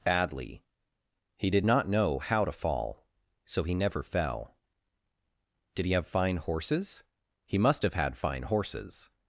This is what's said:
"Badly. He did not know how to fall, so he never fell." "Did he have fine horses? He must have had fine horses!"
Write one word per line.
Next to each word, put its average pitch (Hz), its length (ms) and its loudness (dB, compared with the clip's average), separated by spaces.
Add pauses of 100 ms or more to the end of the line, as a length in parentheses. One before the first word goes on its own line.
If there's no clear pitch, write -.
"Badly. 71 600 -2 (720)
He - 120 0
did 98 160 4
not 117 240 4
know 95 300 2
how 107 260 0
to - 60 -4
fall, 58 540 -4 (400)
so - 180 -2
he 87 100 -2
never 92 280 0
fell." 67 540 -4 (1200)
"Did 90 100 -2
he 92 60 0
have 90 160 2
fine 92 300 2
horses? 85 680 -2 (420)
He 98 120 0
must 123 240 4
have 95 120 2
had 71 240 -2
fine 67 260 -4
horses!" 90 680 -4 (180)